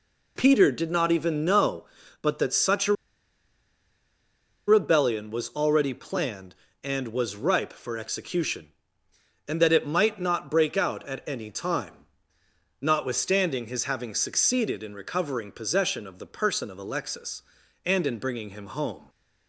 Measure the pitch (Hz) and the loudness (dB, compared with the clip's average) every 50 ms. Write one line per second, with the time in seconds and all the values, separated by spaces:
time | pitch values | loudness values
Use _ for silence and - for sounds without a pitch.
0 | _ _ _ _ _ _ _ - - 277 277 214 185 147 123 127 165 160 175 175 | _ _ _ _ _ _ _ 4 6 6 8 8 8 6 6 0 -2 0 2 0
1 | 170 165 170 160 135 170 156 151 151 170 196 208 165 120 92 82 - _ _ - | 2 4 2 2 2 0 0 2 2 4 4 4 4 4 0 -4 -12 _ _ -20
2 | - - - _ - 151 143 - 147 127 - - - - 196 196 - 208 208 _ | -20 -20 -20 _ -2 -2 2 2 0 0 2 0 2 2 2 2 2 0 0 _
3 | _ _ _ _ _ _ _ _ _ _ _ _ _ _ _ _ _ _ _ _ | _ _ _ _ _ _ _ _ _ _ _ _ _ _ _ _ _ _ _ _
4 | _ _ _ _ _ _ _ _ _ _ _ _ _ 208 214 208 175 - 165 151 | _ _ _ _ _ _ _ _ _ _ _ _ _ 6 6 6 6 6 4 4
5 | 139 123 113 107 104 107 107 120 117 - - 151 151 151 151 151 143 139 123 - | 6 4 0 0 -4 -4 -4 -4 -4 -4 -2 0 2 4 4 4 2 0 -4 -6
6 | - - 190 190 160 123 104 95 95 90 - _ _ _ _ _ - 139 139 135 | -8 -4 -2 -2 -2 -2 -4 -8 -14 -16 -18 _ _ _ _ _ -6 -4 -4 -4
7 | 131 117 107 127 123 107 95 101 117 170 190 151 107 - - - - 123 117 113 | -4 -2 -2 -2 -2 -2 -2 -2 0 2 2 2 0 -4 -10 -12 -8 -8 -6 -6
8 | 110 - - - 110 - - 117 107 - - 90 78 - _ _ _ _ _ _ | -6 -8 -8 -8 -8 -2 -2 -2 0 0 -4 -6 -10 -16 _ _ _ _ _ _
9 | _ _ _ _ _ _ _ _ _ - 156 165 165 160 165 151 - 143 156 175 | _ _ _ _ _ _ _ _ _ -6 2 4 4 6 6 4 2 2 0 2
10 | 202 220 214 - 175 180 175 170 - 131 147 165 160 151 - 190 180 147 110 101 | 2 2 0 -2 -2 0 0 -2 -2 0 2 2 2 4 2 0 0 0 -2 -6
11 | - 147 135 131 - 156 139 120 110 107 - - - 180 175 139 101 82 - - | -8 -8 -10 -8 -6 -8 -8 -8 -8 -10 -10 -6 -4 -2 -2 -2 -4 -6 -14 -20
12 | - _ _ _ _ _ _ _ _ _ _ _ _ _ _ _ 135 156 156 151 | -20 _ _ _ _ _ _ _ _ _ _ _ _ _ _ _ 0 0 0 2
13 | 139 131 120 - - - 190 196 190 170 135 123 117 113 127 120 - 139 135 120 | 0 -2 -4 -4 0 0 2 2 2 0 -2 -4 -6 -4 -6 -6 -2 -4 -4 -4
14 | 123 113 101 - - 120 - - - - 247 254 233 147 113 95 107 104 104 101 | -4 -6 -4 -4 -6 -2 -2 0 0 0 0 0 0 -2 -4 -6 -6 -10 -10 -12
15 | 95 - - 180 175 143 135 120 104 101 - - 113 104 135 196 190 - - 123 | -12 -6 -4 -4 -4 -2 -4 -6 -6 -8 -12 -10 -6 0 0 0 0 0 -4 -6
16 | 104 98 90 92 98 - - - 214 208 - - 131 104 95 92 98 104 127 147 | -8 -10 -12 -14 -14 -14 -6 -2 -2 -2 -2 -2 -6 -8 -8 -10 -8 -6 -6 -6
17 | 143 - - - - - - - _ _ _ _ _ _ _ _ _ 175 190 190 | -6 -8 -12 -10 -10 -12 -12 -12 _ _ _ _ _ _ _ _ _ 0 0 2
18 | 160 139 120 107 127 135 123 117 107 104 95 107 101 - - 139 151 120 90 73 | 2 0 -2 -2 -4 -4 -4 -4 -8 -10 -10 -12 -12 -8 -6 -4 -4 -4 -4 -8
19 | - - _ _ _ _ _ _ _ | -14 -20 _ _ _ _ _ _ _